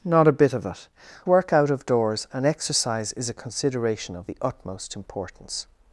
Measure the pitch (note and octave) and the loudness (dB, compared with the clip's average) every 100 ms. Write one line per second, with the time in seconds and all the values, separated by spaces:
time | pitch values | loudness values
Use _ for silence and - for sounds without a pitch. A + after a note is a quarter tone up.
0 | F3+ E3 D#3 C3 C#3 B2 F#2+ E2 - _ | 4 6 6 6 4 4 -6 -10 -18 _
1 | - - - F3+ F3+ D#3+ D3 C3+ - A#2+ | -20 -10 2 2 4 2 4 0 0 2
2 | A2 G#2+ - C3 C#3 D#3+ - D3 B2+ A2+ | 2 -2 -6 -2 -2 -2 -4 -2 -2 -4
3 | G#2+ - A#2+ A2+ B2 - C#3+ B2+ A2+ G#2+ | -6 -8 -10 -10 -10 -4 -2 0 -2 -2
4 | - F2+ - - C3 - F#2 F#2+ - G#2+ | -8 -12 -12 -6 -6 -6 -14 -12 -12 -14
5 | - G#2 F2+ _ - - - _ _ | -10 -10 -10 _ -14 -14 -14 _ _